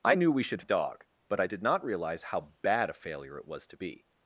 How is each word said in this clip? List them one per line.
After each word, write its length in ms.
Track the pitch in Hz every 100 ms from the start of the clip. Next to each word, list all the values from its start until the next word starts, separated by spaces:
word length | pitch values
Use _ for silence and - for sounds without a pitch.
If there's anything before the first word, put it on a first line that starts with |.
I 120 | 110
knew 160 | 180 170
we 120 | 135
should 180 | 120 104
Dog, 440 | - 95 71 - - _ _
but 120 | 101
I 60 |
did 180 | 92 101
not 220 | 113 180
realize 400 | 131 95 82 82
how 300 | - 92 76 _
bad 260 | 98 113 98
a 40 |
failure 440 | - - 73 69 71
it 100 | 76
was 200 | 73 -
to 100 | -
be. 300 | 90 - _ _